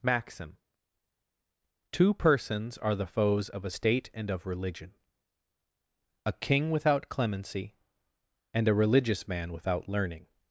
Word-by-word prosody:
MAXIM. 120 -10 -2 1.3
Two 180 +7 +5
persons 120 - +2
are 105 -1 0
the 100 -1 -3
foes 105 +1 +1
of 100 0 -9
a 95 - -4
state 115 +7 0
and 110 -2 -7
of 95 -3 -4
religion: 90 -1 -6 1.3
a - - 0
king 140 +3 +1
without 150 -3 +2
clemency, 100 -4 -4 0.8
and 115 0 +1
a 105 - +6
religious 110 0 +3
man 85 -3 -5
without 90 +3 -3
learning. 95 -5 -3
105 Hz, 125 wpm, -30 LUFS, 95-120 Hz, 1.3 s, a